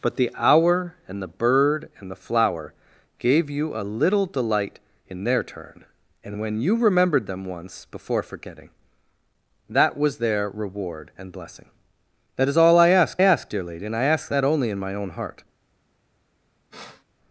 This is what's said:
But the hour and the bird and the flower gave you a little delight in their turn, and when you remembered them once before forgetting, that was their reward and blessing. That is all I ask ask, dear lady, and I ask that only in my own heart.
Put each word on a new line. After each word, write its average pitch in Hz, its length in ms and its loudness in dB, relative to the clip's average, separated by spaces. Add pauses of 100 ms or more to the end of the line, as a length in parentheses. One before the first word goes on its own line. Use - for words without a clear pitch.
But 123 160 -2
the 127 180 0
hour 170 600 2 (120)
and 98 140 -8
the 95 60 -6
bird 135 600 0 (100)
and 95 120 -12
the 95 40 -8
flower 95 580 -2 (460)
gave 143 300 2
you 143 280 -4
a 104 80 -4
little 160 400 0
delight 107 540 -2 (280)
in 92 160 -10
their 120 200 0
turn, - 420 -16 (380)
and 104 160 -10
when 107 200 -4
you 160 160 0
remembered 180 520 2
them 95 180 -6
once 90 460 -10
before 107 320 -2
forgetting, 78 460 -14 (1000)
that 135 260 2
was 147 220 0
their 107 320 0
reward 98 680 -6
and 92 160 -12
blessing. 87 360 -14 (680)
That 135 120 2
is 139 80 0
all 170 220 8
I 170 100 8
ask 180 300 4
ask, 185 280 4
dear 98 160 -4
lady, 87 220 -8
and 110 100 -4
I 120 80 0
ask 147 240 0
that 139 160 0
only 139 260 0
in 101 80 -4
my 98 160 -4
own 101 180 -6
heart. 98 320 -10 (1900)